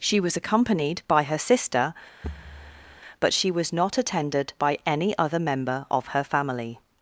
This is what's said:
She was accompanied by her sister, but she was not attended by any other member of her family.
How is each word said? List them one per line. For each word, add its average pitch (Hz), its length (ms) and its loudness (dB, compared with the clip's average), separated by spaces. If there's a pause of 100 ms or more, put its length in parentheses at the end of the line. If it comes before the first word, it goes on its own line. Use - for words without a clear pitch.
She 208 160 2
was 175 160 0
accompanied 175 720 0
by 151 140 6
her 151 160 -2
sister, 151 560 2 (1300)
but 170 140 2
she - 180 0
was 170 220 -2
not 180 260 2
attended 147 600 -2
by 147 260 2
any 165 320 0
other 165 220 0
member 135 520 -2
of 131 180 0
her 139 140 0
family. 123 580 -4 (200)